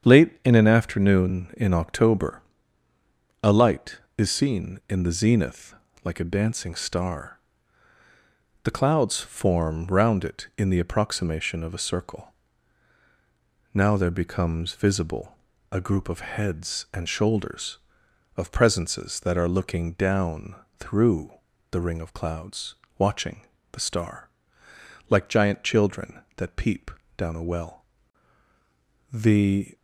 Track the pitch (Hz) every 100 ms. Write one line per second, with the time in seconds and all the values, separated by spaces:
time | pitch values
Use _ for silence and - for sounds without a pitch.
0 | 120 135 170 - 131 117 107 113 - -
1 | 98 95 92 92 87 - 104 87 80 -
2 | 113 104 76 - _ _ _ _ _ _
3 | _ _ _ _ 107 104 120 73 - -
4 | _ - 104 - 143 104 85 92 - 95
5 | 87 85 110 117 65 - - - _ _
6 | 87 - 85 101 107 113 90 82 - 90
7 | 90 78 78 - _ _ _ _ _ _
8 | _ _ _ _ _ _ - - 139 156
9 | 113 - - - 98 87 80 80 85 92
10 | 113 104 - - - - 98 90 85 -
11 | - - 85 78 - 85 82 90 - 90
12 | - - - _ _ _ _ _ _ _
13 | _ _ _ _ _ _ _ 101 101 101
14 | 87 92 85 - 85 82 85 - 101 98
15 | 82 57 - _ _ _ _ 98 90 98
16 | - 85 - - 104 80 - - - -
17 | 85 - 107 110 - - - - _ _
18 | _ _ _ - 85 - 117 95 82 -
19 | - - - 87 85 92 - 90 85 82
20 | 95 98 90 78 - - _ _ - 101
21 | 117 82 - - _ _ _ 90 85 82
22 | 80 - 82 80 92 - - - _ _
23 | 98 - - - _ _ _ - - 87
24 | 85 - - _ _ _ - - - -
25 | _ 104 - 113 101 98 - 113 104 -
26 | 90 - _ - - - - 98 - -
27 | _ - 87 82 82 87 82 - _ _
28 | _ _ _ _ _ _ _ _ _ _
29 | _ 120 110 104 101 98 95 _